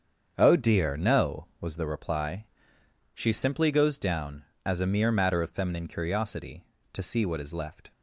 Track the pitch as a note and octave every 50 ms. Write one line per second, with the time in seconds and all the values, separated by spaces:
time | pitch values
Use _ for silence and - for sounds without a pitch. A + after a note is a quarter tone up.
0 | _ _ _ _ _ _ _ - G#2 C3+ E3+ D3+ A2+ A2+ A2 G2 D#2+ C#2+ C#2+ D2+
1 | E2+ A2 C3+ C3 F2 D2 C#2+ D2+ - _ _ _ - E2 D#2 E2+ E2 D2+ D2+ -
2 | - - E2 D2+ D2+ D2+ D#2 G#2 A2 _ _ _ _ _ _ _ _ _ _ _
3 | _ _ _ - - A#2 G#2+ - - C3+ C#3 - D#3+ D#3 C3+ D3 D3 D3+ C#3+ -
4 | - F#2 E2+ D#2+ D2 D2 D2 C#2+ - _ _ _ _ G2 F#2 F2 F#2 F#2 G2+ G#2
5 | A2 A#2 A2+ G2+ F#2+ F#2 F2+ E2+ E2 - _ - F#2+ F2+ F2 E2+ E2+ E2 - E2+
6 | E2+ E2+ F#2 G#2+ A2 - - E2 D2 C#2 C2+ D#2+ - _ _ _ _ _ - -
7 | - - - A#2+ G#2+ F2+ E2 D#2 D2 C#2+ E2 E2 D2+ D2+ - - _ - _ _